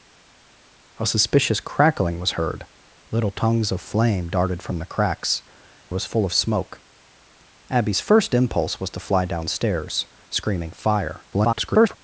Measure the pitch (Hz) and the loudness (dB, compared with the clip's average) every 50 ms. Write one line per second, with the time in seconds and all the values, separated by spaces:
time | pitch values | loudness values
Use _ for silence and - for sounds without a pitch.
0 | _ _ _ _ _ _ _ _ _ _ - _ _ _ _ _ _ _ _ - | _ _ _ _ _ _ _ _ _ _ -20 _ _ _ _ _ _ _ _ -4
1 | 110 - - 113 - - - 143 - - 107 - - - - - 147 160 - - | -4 0 0 0 0 4 4 2 4 4 -2 -2 -2 -6 2 4 4 4 4 2
2 | 95 85 85 85 90 - - - 82 78 - - - - - - - - - _ | 0 0 0 -2 -4 -4 -2 -2 -2 -2 -4 -8 -12 -18 -20 -20 -20 -20 -20 _
3 | _ - 110 113 110 101 - - - 113 117 117 110 - 95 87 - - - 104 | _ -4 -2 0 0 0 -2 0 2 2 2 2 0 0 -2 -6 -6 -2 0 2
4 | 117 117 104 92 87 82 92 92 92 92 90 87 - - 90 82 82 - - - | 2 2 2 0 -2 -2 0 0 0 0 0 -4 -4 -6 -6 -6 -6 -4 0 0
5 | 107 95 85 - - - - - - - - - - - - - - - 90 92 | 0 0 0 -4 -4 -6 -6 -6 -6 -16 -20 -20 -20 -20 -20 -20 -12 -6 -6 -6
6 | - - - 117 101 90 - - - 113 113 95 82 - - - - _ _ - | -6 -2 -2 0 0 0 0 -2 -2 0 -2 -2 -4 -6 -14 -20 -20 _ _ -20
7 | _ _ _ - - - - - - - _ - _ - 131 123 110 104 98 - | _ _ _ -20 -20 -20 -20 -20 -20 -20 _ -20 _ -2 0 0 0 0 -2 -2
8 | - - 214 220 - - - 123 127 117 - 87 80 - - - 95 90 - 90 | 2 4 4 4 4 4 2 2 2 2 2 0 -2 -2 -4 -6 -8 -8 -8 -10
9 | - - 101 92 92 90 87 82 82 80 - - - 110 92 82 78 80 - - | -2 0 2 2 2 0 -2 -4 -4 -4 -4 -2 -2 0 0 -2 -4 -4 -6 -8
10 | - - - - - - - - - - 101 87 82 82 - - - 110 107 104 | -8 -8 -18 -20 -16 -8 -8 -4 -2 -2 -2 -2 -4 -6 -10 -4 0 0 0 2
11 | 87 - - - - - - 101 107 117 117 - - - 98 214 233 - - _ | 0 -4 -6 -10 -16 -4 0 2 2 2 0 -2 -4 2 4 4 4 4 2 _